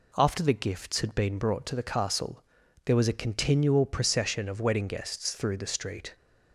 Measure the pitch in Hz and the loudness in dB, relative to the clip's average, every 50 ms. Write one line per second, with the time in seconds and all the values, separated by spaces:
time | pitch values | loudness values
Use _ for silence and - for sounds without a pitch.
0 | _ _ _ - 135 147 - - 165 147 123 - - 107 92 - - - - - | _ _ _ 2 2 2 2 2 2 2 2 2 0 -4 -4 -4 -6 -6 -4 -2
1 | - 110 - - 104 98 98 98 117 110 101 - - - 135 123 120 - - 123 | -2 -2 0 0 0 0 0 0 0 0 0 -2 -4 -6 -6 -6 -6 -4 -2 -2
2 | 101 98 - - - - - - _ _ _ _ _ _ _ - _ - 123 120 | -2 0 -2 -4 -4 -6 -8 -14 _ _ _ _ _ _ _ -8 _ 4 4 4
3 | 113 113 113 - - 117 104 - - - 143 143 147 147 139 143 135 - - - | 4 4 2 0 -4 -4 -4 -2 2 2 4 4 4 4 4 4 4 2 0 -2
4 | 120 - - 123 104 - - 117 104 98 98 110 113 113 107 107 101 95 95 - | 0 0 2 0 0 0 -2 -4 -4 -4 -4 0 0 2 2 2 0 -2 -6 -8
5 | - - - - - - - - - 107 98 98 104 - - - - 95 92 101 | -8 -10 -10 -6 -6 -8 -4 -2 -2 -2 -2 -2 -4 -6 -6 -6 -6 -8 -10 -10
6 | - - - _ _ _ _ _ _ _ | -14 -16 -18 _ _ _ _ _ _ _